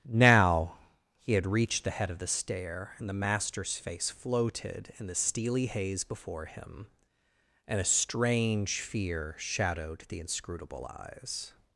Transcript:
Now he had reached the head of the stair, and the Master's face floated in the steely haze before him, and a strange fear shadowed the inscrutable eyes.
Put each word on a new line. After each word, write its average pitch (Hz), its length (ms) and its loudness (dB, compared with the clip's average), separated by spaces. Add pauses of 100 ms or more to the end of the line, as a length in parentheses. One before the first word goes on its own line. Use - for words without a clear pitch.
Now 110 720 8 (400)
he - 160 -2
had 95 120 4
reached 110 380 2
the - 80 -2
head 101 180 -2
of 85 100 -8
the 90 80 -6
stair, 92 720 -6
and 110 100 -8
the 98 60 -4
Master's 101 640 -2
face - 320 -6
floated - 920 -2
in 110 80 -10
the 90 100 -8
steely 120 500 0
haze 95 380 -4
before 82 420 -8
him, - 420 -14 (800)
and 104 120 0
a 92 40 0
strange 113 960 2
fear 82 580 -4
shadowed 80 680 -4
the 85 120 -8
inscrutable 78 680 -8
eyes. - 680 -12 (240)